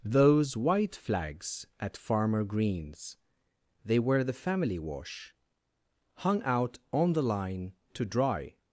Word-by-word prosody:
Those 140 +3 +6
white 185 - +2
flags 80 -9 -4
at - - -6
Farmer 110 0 +1
Green's 100 -7 -3 0.7
they 115 +3 +4
were 130 +2 +3
the 130 0 -2
family 165 - -1
wash, 75 -4 -10 0.8
hung 200 +2 +1
out 125 -2 0
on 170 +6 +3
the 155 -2 +1
line 95 -4 -3 0.2
to 125 - -2
dry!" 125 +6 -1
120 Hz, 125 wpm, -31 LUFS, 100-140 Hz, 0.8 s, Those